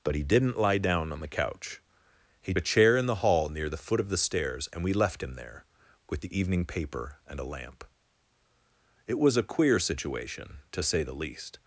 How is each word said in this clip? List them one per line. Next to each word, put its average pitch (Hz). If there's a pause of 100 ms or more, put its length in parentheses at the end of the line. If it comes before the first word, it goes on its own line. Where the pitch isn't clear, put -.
But 73
he 76
didn't 117
lie 101
down 87
on 73
the 76
couch. - (600)
He 95
a 90
chair 113
in 127
the 113
hall 85
near 78
the 76
foot -
of 101
the 95
stairs, 69
and 85
we 92
left 101
him 65
there, 60 (440)
with -
the 98
evening 92
paper 69
and 71
a 67
lamp. 64 (1200)
It 120
was 143
a 117
queer 135
situation, - (120)
to -
say -
the 65
least. 69